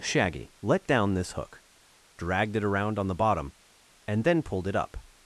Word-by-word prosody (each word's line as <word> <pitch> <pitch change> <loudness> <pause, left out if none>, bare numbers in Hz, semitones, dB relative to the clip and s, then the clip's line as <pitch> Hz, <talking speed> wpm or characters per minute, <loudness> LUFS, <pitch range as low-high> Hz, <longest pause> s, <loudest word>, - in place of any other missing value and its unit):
Shaggy - - +1
let - - +2
down 100 -1 +4
this 90 -1 -2
hook, - - -10 0.6
dragged 100 +5 0
it 110 - +1
around 105 +1 0
on 100 - 0
the 95 -1 -2
bottom 95 -9 +1 0.5
and 110 +1 0
then 170 -1 +5
pulled 95 - -5
it 100 - -2
up. - - -2
100 Hz, 185 wpm, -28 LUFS, 95-110 Hz, 0.6 s, then